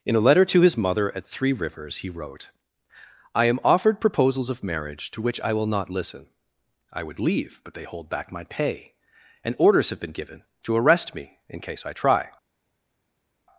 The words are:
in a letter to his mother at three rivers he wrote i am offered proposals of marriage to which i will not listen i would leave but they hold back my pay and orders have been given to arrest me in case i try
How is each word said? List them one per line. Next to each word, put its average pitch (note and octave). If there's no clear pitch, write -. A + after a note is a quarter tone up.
in A2+
a A2
letter E3+
to F#3
his F3
mother G2+
at F#2
three C3+
rivers D#2
he F#2+
wrote D2+
i A#2
am A#2+
offered F#3
proposals C3
of B2
marriage D#2
to A2
which A#2
i A2
will G#2+
not G2+
listen F2
i E2+
would D#2+
leave D#3+
but -
they E2
hold E2
back E2
my F2
pay -
and A#2+
orders F3+
have F#2
been D#2+
given -
to A2+
arrest C#3+
me D2
in E2+
case D#2+
i D2+
try A2+